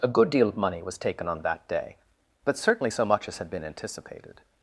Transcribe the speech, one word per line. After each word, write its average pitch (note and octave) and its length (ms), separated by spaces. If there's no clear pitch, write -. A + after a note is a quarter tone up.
A B2+ 40
good A#2 220
deal B2+ 200
of G2 80
money F2+ 240
was F#2 160
taken F2 300
on E2 160
that E2 240
day; - 300
but C#3 140
certainly A3 320
so A2+ 160
much G#2 240
as - 120
had F2 100
been E2 160
anticipated. - 760